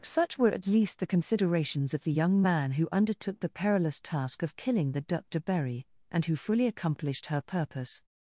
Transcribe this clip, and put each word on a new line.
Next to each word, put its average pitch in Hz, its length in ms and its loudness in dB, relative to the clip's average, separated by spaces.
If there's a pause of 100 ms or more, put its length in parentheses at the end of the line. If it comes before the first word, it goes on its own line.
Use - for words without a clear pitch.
Such - 340 0
were 240 120 6
at 190 160 -2
least 208 340 2
the 196 80 -2
considerations 170 840 2
of 147 100 -4
the 160 80 0
young 170 320 4
man 160 320 2
who 156 180 2
undertook 202 500 0
the 170 80 -2
perilous 180 500 0
task 135 440 -4
of 160 120 -6
killing 175 380 0
the 143 80 -2
Duc - 280 -6
de 160 120 -4
Berry, 131 440 -2 (240)
and 170 160 0
who 165 100 0
fully 233 320 0
accomplished 151 600 -4
her 147 140 -2
purpose. 143 600 -6 (220)